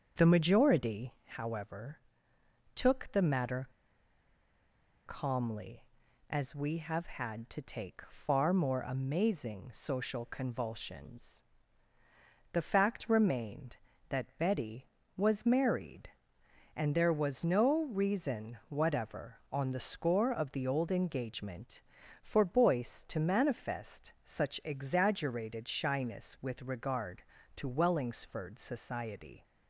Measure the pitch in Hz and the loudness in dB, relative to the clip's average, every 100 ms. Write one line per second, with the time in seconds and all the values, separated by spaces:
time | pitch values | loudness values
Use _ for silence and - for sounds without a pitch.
0 | _ - 170 170 160 202 285 170 113 104 | _ 6 8 8 8 6 8 6 2 -4
1 | 123 _ - - 117 110 101 101 120 151 | -8 _ -16 -8 -4 -4 -6 -10 -12 -14
2 | _ _ _ _ _ _ _ - 254 262 | _ _ _ _ _ _ _ 2 2 2
3 | - 202 170 135 123 127 135 _ _ _ | 0 2 2 2 0 -4 -6 _ _ _
4 | _ _ _ _ _ _ _ _ _ _ | _ _ _ _ _ _ _ _ _ _
5 | - - 143 131 117 107 101 123 - _ | -16 -6 -2 0 0 -4 -8 -14 -20 _
6 | _ _ _ 147 135 143 147 165 156 160 | _ _ _ -4 -2 -4 -4 -4 -2 -4
7 | 170 - 120 110 117 - - 123 92 - | -4 -6 -6 -6 -8 -10 -8 -8 -8 -12
8 | - - - 135 151 190 139 131 131 131 | -18 -10 0 2 4 4 2 0 -2 -4
9 | 135 156 226 185 120 101 92 - - 131 | -2 2 2 0 -6 -8 -12 -10 -4 -4
10 | - 123 117 - 131 120 117 113 - 90 | -2 -6 -6 -4 -4 -2 -4 -4 -10 -10
11 | 69 - - - _ _ _ _ _ _ | -14 -16 -14 -16 _ _ _ _ _ _
12 | _ _ - _ _ 175 - 202 208 - | _ _ -20 _ _ -4 2 4 4 0
13 | - 220 208 131 110 - 123 - _ _ | 2 4 6 2 -4 -10 -14 -16 _ _
14 | _ 135 120 _ 175 185 110 117 - _ | _ -4 -4 _ 0 0 -2 -8 -16 _
15 | _ - 208 208 233 254 269 123 78 65 | _ 0 0 2 2 4 4 0 -4 -16
16 | - _ _ _ _ - - - 147 147 | -20 _ _ _ _ -20 -16 -2 0 4
17 | 170 151 147 135 165 185 247 311 302 196 | 4 4 0 0 2 4 4 4 0 0
18 | 196 202 147 110 110 117 _ 143 160 139 | 2 0 -2 -4 -6 -12 _ 0 2 2
19 | 110 - 120 - _ 139 131 127 - - | -2 -8 -12 -16 _ -2 -2 -2 -6 -2
20 | 170 185 247 254 147 135 127 143 170 185 | 2 4 2 0 -2 -2 0 0 0 0
21 | 180 135 117 - 101 90 - - _ - | 0 -2 -4 -6 -8 -8 -12 -16 _ -20
22 | - - - 214 190 254 226 123 120 - | -20 -20 0 2 4 6 6 4 -2 -8
23 | - 160 156 196 294 240 - 85 - - | -4 0 2 4 2 0 -4 -6 -8 -14
24 | - _ - - 147 - - 139 135 175 | -16 _ -10 -2 -2 -2 -6 -6 -2 2
25 | 196 202 147 117 110 113 117 - 151 139 | 2 2 -2 -2 -6 -6 -4 -2 0 0
26 | 123 104 - - 131 123 127 123 135 127 | -2 -4 -12 -8 -6 -6 -6 -4 -2 -2
27 | 98 90 - - - - 135 123 175 165 | -4 -10 -20 -20 -18 -8 -4 2 2 2
28 | 123 - - 113 92 113 - 120 - 120 | 0 -4 -6 -8 -8 -10 -8 -6 -6 -6
29 | 117 101 73 55 _ _ | -6 -10 -14 -18 _ _